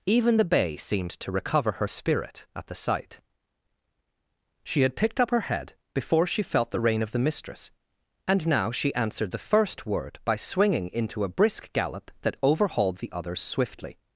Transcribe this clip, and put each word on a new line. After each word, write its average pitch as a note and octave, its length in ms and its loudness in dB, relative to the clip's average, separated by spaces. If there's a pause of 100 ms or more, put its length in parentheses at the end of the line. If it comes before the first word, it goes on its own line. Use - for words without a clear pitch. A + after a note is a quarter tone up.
Even A3+ 320 4
the A3 80 6
bay G#2 320 2
seemed F#2 360 -2
to - 200 -6
recover A2 400 0
her G2+ 160 -2
spirit - 680 -2
at - 140 -10
the F2+ 60 -10
sight. - 460 -4 (1400)
She - 200 0
had C3 140 2
picked - 240 0
up B3 100 2
her A#3+ 120 2
head D2+ 320 -6 (200)
before E3 320 2
she G3+ 160 -2
felt - 280 0
the - 100 -2
rein A2+ 220 2
of A2 100 -2
the A#2+ 60 -2
mistress - 540 -4 (560)
and F#3+ 180 2
now A#2 240 2
she C#3 240 -2
answered A2 380 -2
the A2 80 -6
first - 480 0
word E2 380 -4
by A2 100 2
swinging D3 540 0
into A2 340 -2
a F#2+ 60 0
brisk - 440 0
gallop F#2 380 -4 (120)
that - 200 -2
overhauled C3+ 560 2
the - 140 -6
others F2 280 -4
swiftly. - 580 -2 (160)